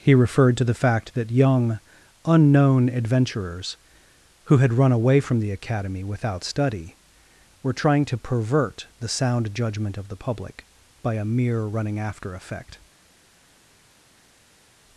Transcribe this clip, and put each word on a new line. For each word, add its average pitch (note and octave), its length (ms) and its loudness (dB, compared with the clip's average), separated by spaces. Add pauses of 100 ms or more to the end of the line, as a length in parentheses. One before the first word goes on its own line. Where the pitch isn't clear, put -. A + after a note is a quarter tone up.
He C#3+ 140 6
referred B2 420 4
to C3 60 0
the A#2 100 0
fact A2+ 400 0
that A2+ 160 -6
young, B2 500 2 (460)
unknown C#3+ 640 6
adventurers, A2+ 880 -4 (680)
who D3+ 120 4
had B2 220 2
run C3 160 4
away B2+ 260 4
from B2 200 -2
the G#2 120 -4
academy G2 540 -6
without G2+ 360 -8
study, G#2+ 540 -6 (680)
were B2+ 120 -4
trying D3 320 0
to A#2+ 120 -6
pervert A#2+ 680 -2 (120)
the A#2 100 -10
sound A#2+ 440 -2
judgment G#2+ 440 -6
of G2+ 100 -12
the G#2 80 -12
public G2 500 -10 (360)
by A2+ 140 -4
a G#2 100 -4
mere A#2 380 -2
running G#2+ 360 -6
after G#2 340 -10
effect. - 460 -14 (2250)